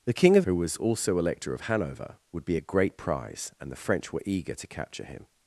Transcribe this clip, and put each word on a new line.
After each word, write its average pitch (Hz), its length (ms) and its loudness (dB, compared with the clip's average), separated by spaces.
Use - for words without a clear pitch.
The 120 80 2
King 180 220 8
of 190 120 6
Who 92 100 2
was 85 220 0
also 110 420 0
Elector 85 340 -2
of 62 100 -6
Hanover, 90 560 -4
would 82 140 -8
be 87 120 0
a 80 60 0
great 95 380 0
prize, 62 600 -6
and 67 140 -10
the 64 40 -10
French - 360 -2
were - 140 -4
eager 92 280 -2
to - 120 -12
capture - 400 -10
him. - 220 -14